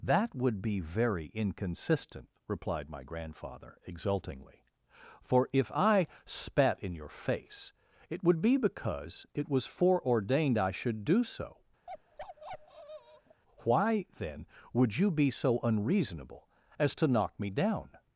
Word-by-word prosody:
"That 215 +5 +2
would 125 -6 -1
be 105 -3 -1
very 90 0 -1
inconsistent," 95 -3 -3 0.2
replied 75 -3 -4
my 70 -4 -11
grandfather, 80 +2 -11
exultingly; 85 -6 -5 0.6
"for 125 0 +3
if 135 -4 +2
I 200 -4 +4 0.2
spat - - +1
in 90 -2 -6
your 75 -2 -12
face - - -6 0.4
it 170 +4 -7
would 170 -1 +5
be 245 +5 +5
because 85 - -3
it 145 0 -3
was 135 -4 0
foreordained 135 - +3
I 95 -2 +2
should 110 +1 -4
do 205 +9 +5
so: 235 - -10 2.0
why 220 -4 +3
then - - -8 0.3
would 120 -3 +3
you 205 +2 +4
be 150 -6 +3
so 120 0 +1
unreasonable 110 - -1 0.3
as 145 -2 +2
to 160 - +3
knock 115 -5 +1
me 100 -1 -3
down?" 95 - -1
120 Hz, 130 wpm, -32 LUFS, 95-155 Hz, 2.0 s, would